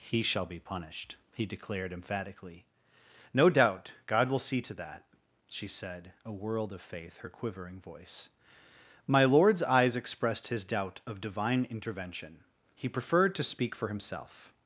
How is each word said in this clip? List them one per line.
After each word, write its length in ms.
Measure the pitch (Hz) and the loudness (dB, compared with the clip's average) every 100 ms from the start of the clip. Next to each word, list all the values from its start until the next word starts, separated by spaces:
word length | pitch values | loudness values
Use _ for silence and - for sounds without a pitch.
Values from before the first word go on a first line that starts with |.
"He 200 | - 117 | 0 0
shall 220 | 107 104 | 0 -2
be 140 | 87 85 | -4 -8
punished," 560 | - 92 80 - - - _ | -8 -8 -8 -12 -14 -18 _
he 140 | - | -6
declared 480 | 104 104 - 98 92 | -6 -6 -8 -6 -6
emphatically. 720 | 87 87 101 95 - 90 85 _ _ _ _ _ - - | -8 -4 -4 -4 -12 -18 -18 _ _ _ _ _ -20 -2
"No 160 | 127 170 | 6 6
doubt. 420 | 139 117 92 - - - | 8 6 4 -12 -18 0
God 220 | 110 127 | 2 4
will 100 | 131 | 0
see 200 | - 127 | 0 -4
to 120 | - | -4
that," 300 | 92 80 73 _ _ _ _ _ | -10 -12 -14 _ _ _ _ _
she 200 | - 101 | -12 -8
said, 440 | - 95 90 90 _ | -8 -8 -10 -14 _
a 60 | - | -12
world 420 | 101 107 113 107 | -8 -4 -2 -4
of 80 | 92 | -8
faith 380 | - 87 85 - | -12 -12 -12 -14
her 100 | - | -16
quivering 500 | - 117 95 90 92 | -8 -8 -6 -12 -12
voice. 500 | 90 76 - - - _ _ - - - - - - | -14 -16 -12 -14 -14 _ _ -20 -20 -20 -20 -14 2
My 160 | 135 | 6
lord's 360 | 131 139 196 185 | 8 8 8 4
eyes 320 | - 131 127 | 4 6 6
expressed 520 | 120 - - 117 110 - | 2 -6 -2 -2 -2 -4
his 180 | 120 | -6
doubt 360 | 95 110 95 - | -2 -2 -2 -8
of 160 | - 104 | -12 -8
divine 440 | 107 101 107 127 123 | -6 -2 0 0 0
intervention. 720 | 113 117 95 90 - 78 82 _ _ _ | -4 -6 -8 -8 -10 -14 -18 _ _ _
He 140 | _ 127 | _ -4
preferred 460 | 131 - 170 190 | -4 2 4 4
to 80 | 190 | 0
speak 320 | - - 120 | -6 -2 -4
for 120 | - 104 | -2 -4
himself. 640 | 104 - 85 - - - _ | -4 -6 -8 -10 -20 -20 _